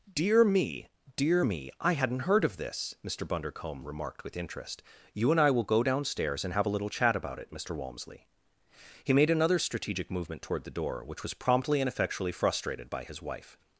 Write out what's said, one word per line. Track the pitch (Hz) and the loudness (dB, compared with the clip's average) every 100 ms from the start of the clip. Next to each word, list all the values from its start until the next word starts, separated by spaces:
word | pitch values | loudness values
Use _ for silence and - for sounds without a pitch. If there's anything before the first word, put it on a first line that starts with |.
| - | -6
"Dear | 160 185 226 | -2 4 6
me! | 220 190 113 64 - _ - | 6 4 0 -4 -12 _ -14
Dear | - 147 180 | -2 2 4
me! | 135 82 67 - | 2 0 -6 -2
I | 117 | -2
hadn't | 135 131 127 | 2 0 0
heard | 165 208 | 2 4
of | 156 95 | 2 -2
this!" | 69 - - - | -8 -6 -8 -8
Mister | 101 - | -8 -6
Bundercombe | 90 85 76 - 82 71 | -2 -2 -2 -6 -8 -6
remarked | 67 76 71 - | -8 -6 -6 -8
with | 80 87 | -10 -8
interest. | 85 - - - - - - | -6 -8 -10 -12 -14 -20 -12
"You | 107 120 | 0 2
and | 165 | 6
I | 147 | 6
will | 123 | 4
go | 110 110 | 4 4
downstairs | 123 131 139 - 78 73 | 4 0 -2 -2 -2 0
and | 92 | -2
have | 95 104 | 0 2
a | |
little | 101 104 | 0 -2
chat | - 120 104 | 2 2 2
about | 78 65 | -4 -8
it, | - | -10
Mister | 78 - | -10 -6
Walmsley." | 78 65 60 - - _ _ _ _ _ - - - - | -6 -6 -10 -14 -16 _ _ _ _ _ -20 -20 -10 2
He | |
made | 135 151 | 4 6
another | 160 165 180 | 4 2 2
strategic | - 113 - 92 87 | 0 -4 -4 -4 -4
movement | 90 85 80 | -4 -4 -8
toward | - 82 - | -4 -4 -2
the | 76 | -4
door, | 76 62 64 | -2 -4 -8
which | - | -8
was | - | -8
promptly | - - 127 131 147 | -4 2 2 4 0
and | 131 | 0
effectually | - 95 - 90 | 0 -2 0 -4
frustrated | - 101 - - 65 62 | 2 0 0 -4 -8 -6
by | 65 64 | -8 -8
his | 80 | -10
wife. | 73 64 - - _ | -8 -8 -10 -20 _